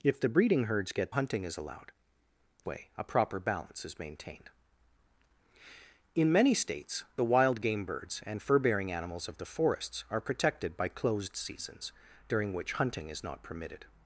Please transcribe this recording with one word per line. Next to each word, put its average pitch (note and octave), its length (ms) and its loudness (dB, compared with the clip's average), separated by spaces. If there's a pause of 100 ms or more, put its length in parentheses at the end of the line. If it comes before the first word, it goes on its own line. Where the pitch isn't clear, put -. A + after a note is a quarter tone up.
If C#3 160 2
the B2+ 100 4
breeding D#3+ 340 6
herds G#2 280 0
get - 220 -2
hunting C3 340 -2
is E2 120 -6
allowed. D2+ 360 -12 (720)
Way, - 320 -8
a - 60 -8
proper G#2 380 2
balance F#2 440 -6
is E2 140 -12
maintained. D2+ 500 -12 (1700)
In D#3+ 180 6
many A#3+ 220 6
states - 480 -6 (140)
the B2 80 2
wild B2 380 6
game G#2+ 240 0
birds - 420 -8
and G#2+ 140 -6
fur C#3 180 4
bearing G#2 320 2
animals F2 360 -6
of - 120 -12
the F2+ 60 -8
forests - 680 -2
are A2 100 -2
protected - 560 -2
by F#2 120 -2
closed G#2 460 -2
seasons - 580 -12 (360)
during G#2 240 0
which F2 200 -4
hunting A#2 360 -2
is D#2 140 -10
not C#2+ 200 -8
permitted. E2 440 -10 (180)